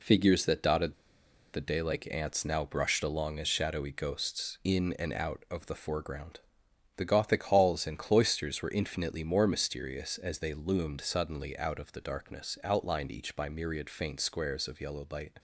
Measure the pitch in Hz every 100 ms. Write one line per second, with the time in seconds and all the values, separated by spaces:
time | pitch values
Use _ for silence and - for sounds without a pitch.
0 | - 104 98 90 - 80 78 78 82 -
1 | _ _ _ _ _ 85 71 78 80 76
2 | - 76 76 - 78 78 78 73 69 -
3 | 78 78 78 76 78 - 80 78 71 71
4 | 73 71 - - - - 95 95 90 -
5 | 82 57 80 76 - 87 - 78 - 76
6 | 76 71 82 - _ _ _ _ _ -
7 | 87 104 107 104 - 98 92 82 - 78
8 | - 107 113 - 76 - - 104 92 -
9 | 85 82 80 92 107 80 - - 67 65
10 | 76 - 90 78 80 76 78 95 80 71
11 | - 90 82 76 69 - 80 76 73 -
12 | - 71 - - - - - 104 - 78
13 | 69 60 - - 73 78 82 78 73 -
14 | 76 73 - - 76 67 - 64 71 73
15 | 71 73 76 -